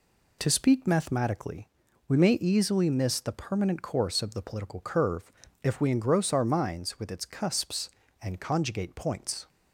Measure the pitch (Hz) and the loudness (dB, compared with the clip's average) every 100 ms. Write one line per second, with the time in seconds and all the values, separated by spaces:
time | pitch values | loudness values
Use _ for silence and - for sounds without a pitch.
0 | _ _ _ _ 151 - - 262 - 165 | _ _ _ _ 0 2 4 4 4 2
1 | - 123 120 104 - - - _ _ _ | 2 0 0 -2 -6 -12 -14 _ _ _
2 | - 139 180 240 180 208 190 196 175 131 | 0 4 6 4 2 2 2 2 2 2
3 | 131 - - - - 196 196 175 - 139 | 0 0 -4 -8 -4 0 0 -2 -2 0
4 | 98 - 107 110 - 107 101 92 - 170 | 0 -2 -4 -8 -8 -8 -8 -10 -2 2
5 | 117 82 - _ - _ 135 - 143 120 | 2 0 -8 _ -20 _ -4 0 0 2
6 | 113 180 196 143 117 160 113 85 87 - | 2 2 2 0 2 0 0 -4 -8 -10
7 | 107 92 - - 196 - - - - _ | -10 -8 -12 -6 -4 -4 -4 -8 -10 _
8 | _ _ 95 92 - 160 135 107 90 - | _ _ -8 -8 -2 0 0 -4 -6 -6
9 | 160 120 - - - _ _ | -6 -6 -8 -10 -14 _ _